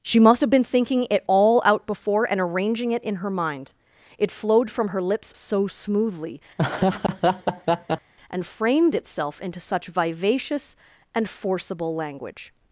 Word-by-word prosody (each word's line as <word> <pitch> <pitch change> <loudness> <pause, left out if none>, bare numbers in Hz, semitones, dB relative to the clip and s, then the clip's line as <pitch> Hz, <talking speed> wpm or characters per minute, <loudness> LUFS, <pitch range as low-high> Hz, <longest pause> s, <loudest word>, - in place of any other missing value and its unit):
She 230 - +5
must 225 +5 +8
have 290 - +3
been 265 -1 +6
thinking 250 +1 +1
it 200 -2 +2
all 210 +5 +6
out 205 +1 +4
before 210 +2 0
and 200 - 0
arranging 205 +7 -1
it 235 0 -3
in 215 -2 -4
her 200 +2 -5
mind, 155 -7 -4 0.4
it 210 - -1
flowed 220 +2 +2
from 225 -3 -2
her 190 -2 -3
lips 200 +4 -2
so 200 -1 -1
smoothly, 205 -5 -3 1.9
and 180 -1 -5
framed 290 +9 +2
itself 145 -1 -3
into 180 -2 -8
such 180 +1 -2
vivacious 190 - -1 0.4
and 225 -3 -1
forcible 180 -4 -4
language. 150 -4 -9
205 Hz, 145 wpm, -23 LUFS, 180-230 Hz, 1.9 s, must